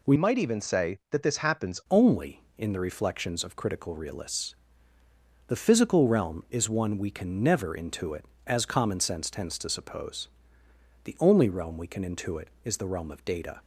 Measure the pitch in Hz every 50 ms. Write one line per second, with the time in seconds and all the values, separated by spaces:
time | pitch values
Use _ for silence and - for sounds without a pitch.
0 | _ - 139 147 175 214 262 247 185 117 113 104 - - - 92 87 85 101 -
1 | _ _ - 143 - 151 139 - - 156 160 - - 90 87 - _ _ 180 208
2 | 247 233 135 90 - 71 - - _ _ _ - 110 107 98 92 90 90 - -
3 | 107 92 87 - - 92 85 82 95 90 - - - 107 92 - - 87 82 78
4 | 78 73 71 71 - - - - - - - _ _ _ _ _ _ _ _ _
5 | _ _ _ _ _ _ _ _ _ - 120 - - - 233 226 240 - - 175
6 | 139 117 113 110 90 80 80 85 - _ - 120 110 107 110 113 110 107 107 98
7 | 101 101 - - 98 90 90 98 113 156 185 117 95 80 - - 85 82 - -
8 | 92 78 76 73 - - _ _ _ - 127 120 107 - - 143 120 107 95 90
9 | - - 92 82 78 - - - 95 82 - - - 82 - - - - - -
10 | - - - - - - _ _ _ _ _ _ _ _ _ _ _ _ _ _
11 | _ - - - 156 185 208 196 135 104 87 92 82 82 82 82 87 - - 101
12 | 92 90 87 - - - 85 76 76 - _ _ _ 117 101 - 104 92 92 87
13 | 82 78 73 - _ - 90 87 80 76 73 - _